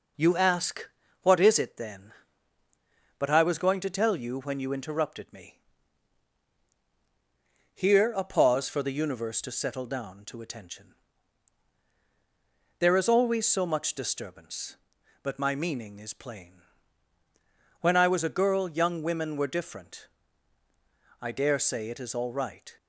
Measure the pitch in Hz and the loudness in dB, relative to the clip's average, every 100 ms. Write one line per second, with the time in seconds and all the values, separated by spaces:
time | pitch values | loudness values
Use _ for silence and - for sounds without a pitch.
0 | _ - 160 175 185 175 - - - _ | _ 2 2 4 2 2 -4 -8 -16 _
1 | _ _ 185 180 202 208 127 - 110 98 | _ _ 4 8 6 6 -2 -6 -10 -10
2 | 101 - _ _ _ _ _ _ _ _ | -18 -20 _ _ _ _ _ _ _ _
3 | _ _ 143 156 165 156 180 196 190 185 | _ _ 2 4 4 2 0 0 -4 0
4 | 226 170 120 131 143 139 131 135 131 151 | 0 0 -4 -6 -4 -4 -4 -4 -4 -2
5 | 151 - - 98 - _ _ _ _ _ | -2 -4 -14 -18 -20 _ _ _ _ _
6 | _ _ _ _ _ _ _ _ _ _ | _ _ _ _ _ _ _ _ _ _
7 | _ _ _ _ _ _ _ - 190 196 | _ _ _ _ _ _ _ -2 4 6
8 | 226 208 185 - 135 127 - 147 135 135 | 4 -2 -2 6 6 6 0 -4 -2 -2
9 | 156 120 113 - - - 131 131 123 131 | -2 -2 -4 -6 -8 -6 -6 -6 -6 -6
10 | 101 98 104 117 113 113 92 - 101 _ | -8 -14 -14 -14 -12 -14 -14 -18 -18 _
11 | _ _ _ _ _ _ _ _ _ _ | _ _ _ _ _ _ _ _ _ _
12 | _ _ _ _ _ _ _ _ 175 185 | _ _ _ _ _ _ _ _ 4 4
13 | 185 233 240 233 - 196 180 151 - - | 4 4 4 0 0 -2 0 -2 -2 -6
14 | 123 - 101 - 82 - - - _ _ | -6 -6 -10 -14 -14 -12 -12 -14 _ _
15 | _ _ 139 131 139 139 175 131 107 101 | _ _ -8 -2 -4 -2 -4 -4 -8 -14
16 | 104 - 131 107 87 92 _ _ _ _ | -14 -12 -12 -12 -16 -20 _ _ _ _
17 | _ _ _ _ _ _ _ _ 170 180 | _ _ _ _ _ _ _ _ 2 4
18 | 180 180 156 156 196 190 185 151 170 170 | 4 2 0 0 2 2 -2 0 0 0
19 | 160 165 156 147 143 170 - 95 87 - | -2 -2 -4 -2 -2 -2 -6 -14 -16 -20
20 | - _ _ _ _ _ _ _ _ _ | -20 _ _ _ _ _ _ _ _ _
21 | _ _ 120 117 147 139 - 120 110 120 | _ _ -8 -2 0 2 0 -4 -6 -8
22 | 123 120 123 131 123 107 - - | -6 -4 -4 -2 -4 -6 -20 -20